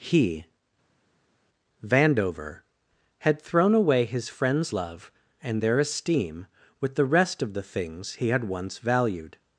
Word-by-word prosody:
He, 90 - +1 1.4
Vandover, 105 - +2 0.6
had 150 -1 +1
thrown 170 +6 +4
away 145 - +4
his 115 -1 -6
friends' 145 +5 -1
love 85 -2 -7 0.3
and 110 -1 -3
their 115 +4 +2
esteem 145 - -1 0.3
with 135 -1 -3
the 145 - +3
rest 185 +6 +2
of 100 - -5
the 100 - -5
things 95 -1 -8
he 120 - -2
had 120 0 +1
once 95 -1 -7
valued. 115 -10 -1
120 Hz, 130 wpm, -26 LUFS, 95-150 Hz, 1.4 s, thrown